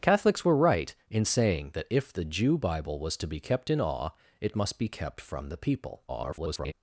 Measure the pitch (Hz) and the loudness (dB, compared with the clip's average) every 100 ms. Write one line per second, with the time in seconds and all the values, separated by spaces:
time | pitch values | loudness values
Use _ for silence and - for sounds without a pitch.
0 | - 202 214 202 175 143 165 90 71 - | 4 6 4 4 4 6 6 4 -2 -12
1 | _ 107 110 - 110 80 71 80 - 131 | _ 0 2 4 4 2 -4 -8 -2 -2
2 | - - 78 78 123 160 90 80 73 73 | -2 -6 -4 2 2 2 0 -2 -4 -4
3 | 80 - 78 76 - 127 - 151 87 65 | -4 -4 -6 -6 -2 -2 0 0 0 -2
4 | 71 _ _ _ 107 107 101 - 113 - | -6 _ _ _ -4 -2 -2 -2 -6 -4
5 | 73 - - 73 69 82 - 135 69 - | -8 -8 -10 -8 -8 -4 -2 -2 -6 -12
6 | - 60 60 76 82 76 67 - | -10 -6 -6 -4 -6 -4 -8 -8